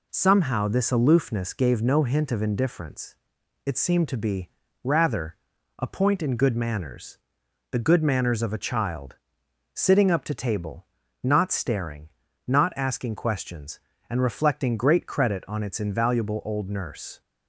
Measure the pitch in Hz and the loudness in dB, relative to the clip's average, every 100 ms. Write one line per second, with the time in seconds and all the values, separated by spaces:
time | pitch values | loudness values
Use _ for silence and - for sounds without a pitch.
0 | _ - 190 202 135 113 104 117 - 120 | _ 0 4 4 2 0 2 0 0 2
1 | 123 165 - 104 90 - 123 117 120 147 | 6 4 4 -4 -4 0 2 2 2 2
2 | 131 143 151 110 107 104 131 - 80 - | 2 0 0 0 0 0 -2 -4 -12 -12
3 | - _ _ _ _ _ - 131 - 175 | -16 _ _ _ _ _ -6 -4 0 2
4 | 165 123 107 95 90 _ _ _ 127 151 | 2 0 0 -2 -4 _ _ _ 0 2
5 | 165 107 80 - _ _ _ - - - | 2 0 -4 -10 _ _ _ -8 -8 0
6 | 196 196 147 120 135 117 117 110 76 62 | 0 2 -2 2 2 2 -2 -2 -4 -10
7 | - - _ _ _ _ _ 120 113 170 | -16 -20 _ _ _ _ _ -2 2 4
8 | 151 131 123 113 110 104 - 120 98 78 | 4 2 2 0 0 -4 -4 -2 -2 -4
9 | 67 - _ _ _ _ _ - - 190 | -10 -16 _ _ _ _ _ -4 4 4
10 | 190 170 - 139 127 104 82 71 _ _ | 4 2 -2 -4 -2 -2 -4 -12 _ _
11 | _ _ 127 147 180 - - 104 82 73 | _ _ 2 2 2 -4 -2 -2 -2 -8
12 | 78 _ _ _ - 135 170 - 135 - | -16 _ _ _ 0 2 2 0 -4 -4
13 | 120 107 117 104 - 82 73 - _ _ | -4 -2 -2 -2 -6 -12 -12 -16 _ _
14 | _ 123 127 - 151 - 127 113 127 175 | _ 0 0 2 0 2 -2 2 2 2
15 | - - 123 98 - 107 104 - 104 101 | 0 -2 0 0 -4 -4 -4 -4 -2 0
16 | 120 120 104 107 - 107 98 101 85 71 | 0 0 -2 -4 -4 -4 -4 -4 -6 -10
17 | - - _ _ | -16 -16 _ _